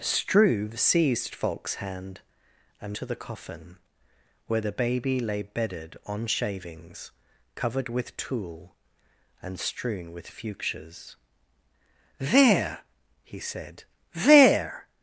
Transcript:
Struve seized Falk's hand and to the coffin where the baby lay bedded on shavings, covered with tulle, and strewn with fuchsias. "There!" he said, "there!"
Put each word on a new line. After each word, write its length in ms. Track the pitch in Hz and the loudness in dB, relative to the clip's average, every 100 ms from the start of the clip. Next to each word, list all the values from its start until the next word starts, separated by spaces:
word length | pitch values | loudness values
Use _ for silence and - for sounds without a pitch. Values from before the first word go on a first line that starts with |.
Struve 760 | - - - 196 214 107 107 113 | -2 -4 2 4 6 2 -2 -2
seized 560 | - 170 156 120 - | 2 4 2 0 -4
Falk's 400 | - 104 87 - | -4 -4 -2 -6
hand 460 | - 98 92 95 92 _ _ _ _ _ _ | -6 -6 -6 -8 -12 _ _ _ _ _ _
and 160 | 104 | -8
to 120 | 104 | -8
the 120 | 123 120 | -6 -8
coffin 600 | - 110 - 82 82 90 _ _ _ _ _ _ - | -6 -10 -10 -12 -14 -20 _ _ _ _ _ _ -2
where 140 | 113 | 0
the 120 | 107 | 0
baby 480 | - 120 123 131 127 | 0 0 0 0 0
lay 220 | 113 104 | 0 -2
bedded 540 | 101 - 110 87 80 - - | -4 -4 -2 -4 -10 -12 -6
on 200 | 104 113 | -4 -2
shavings, 840 | - 113 98 87 82 85 87 - _ _ _ _ - | -2 -2 -4 -8 -12 -16 -16 -18 _ _ _ _ -4
covered 320 | 120 127 123 | -2 -2 -2
with 280 | 120 - - | -4 -4 -10
tulle, 600 | - 123 90 82 87 _ _ _ _ _ _ _ | -4 -4 -4 -10 -16 _ _ _ _ _ _ _
and 160 | 90 92 | -8 -4
strewn 540 | - - 127 101 85 | -6 -4 -4 -4 -6
with 160 | 87 - | -10 -12
fuchsias. 880 | - 110 101 - 85 82 82 - - _ _ _ _ _ _ _ _ _ _ | -8 -8 -6 -6 -8 -12 -14 -18 -20 _ _ _ _ _ _ _ _ _ _
"There!" 600 | 135 240 262 165 85 - _ _ _ _ | 4 6 8 6 2 -6 _ _ _ _
he 160 | - 98 | -14 -10
said, 440 | - - 80 85 - _ _ | -8 -8 -10 -14 -20 _ _
"there!" 720 | 160 208 302 247 110 82 - - _ | 0 8 10 10 6 0 -8 -16 _